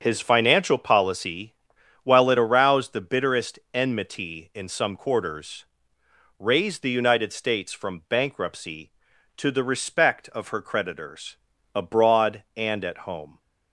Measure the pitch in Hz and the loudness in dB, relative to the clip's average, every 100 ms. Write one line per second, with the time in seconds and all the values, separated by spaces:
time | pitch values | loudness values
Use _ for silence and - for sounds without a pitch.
0 | 117 110 - 117 117 170 180 131 - 107 | 0 -2 2 4 6 4 4 0 4 4
1 | 95 92 - 85 110 _ _ _ _ _ | 4 -4 -8 -10 -16 _ _ _ _ _
2 | 131 127 127 123 113 123 139 139 123 110 | 4 6 6 4 4 4 4 2 -2 -10
3 | 90 131 135 127 110 - _ 123 131 113 | -4 -2 0 -2 -4 -14 _ -4 -2 -2
4 | 95 - 87 80 85 104 92 - 107 95 | -6 -10 -12 -14 -16 -14 -12 -4 -4 -4
5 | - 120 90 78 - - _ _ _ _ | -2 -2 -2 -10 -14 -20 _ _ _ _
6 | _ _ _ _ 98 143 208 165 135 123 | _ _ _ _ 0 2 0 -6 -4 0
7 | 123 117 110 - 131 110 92 - 101 87 | 2 2 0 -4 -4 -4 -4 -10 -10 -10
8 | _ 120 135 - 90 - 90 78 - _ | _ -2 -2 -4 -8 -8 -14 -16 -18 _
9 | _ _ _ - 143 135 127 127 - - | _ _ _ -6 -4 -2 -2 -4 -4 2
10 | 151 - - 117 101 107 - 110 90 82 | 2 2 -10 -12 -8 -8 -4 -4 -4 -8
11 | 73 73 - - _ _ _ 104 90 110 | -14 -14 -18 -18 _ _ _ -8 -2 4
12 | 113 113 110 107 _ - 110 104 90 - | 6 6 2 -2 _ -8 -4 -4 -6 -10
13 | - 85 76 80 _ _ _ | -12 -12 -14 _ _ _ _